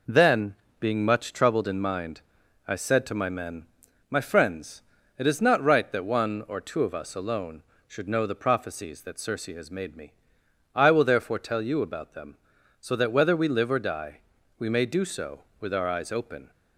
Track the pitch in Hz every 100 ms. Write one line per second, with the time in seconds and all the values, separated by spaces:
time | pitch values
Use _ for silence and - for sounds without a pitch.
0 | - 120 170 117 104 - _ _ 113 107
1 | 107 117 - - 127 113 101 95 98 92
2 | 82 78 _ _ _ _ - 95 - 131
3 | - 107 92 90 85 85 - _ _ _
4 | _ 139 - 208 120 82 - - _ _
5 | _ - 135 143 240 226 139 139 - 98
6 | 92 120 110 104 - 101 - 165 110 82
7 | 76 95 98 113 87 78 _ _ _ -
8 | 95 113 107 98 127 120 - - 87 73
9 | - - - 101 - 85 80 92 90 78
10 | 73 _ _ _ _ _ _ 127 143 160
11 | 127 123 - 107 - 113 110 151 92 82
12 | 76 80 73 - _ _ _ _ - 120
13 | 120 123 156 165 160 117 120 131 104 78
14 | 76 - _ _ _ _ 110 117 123 175
15 | 185 - 73 71 _ _ 104 95 90 87
16 | 80 113 - 73 67 _ _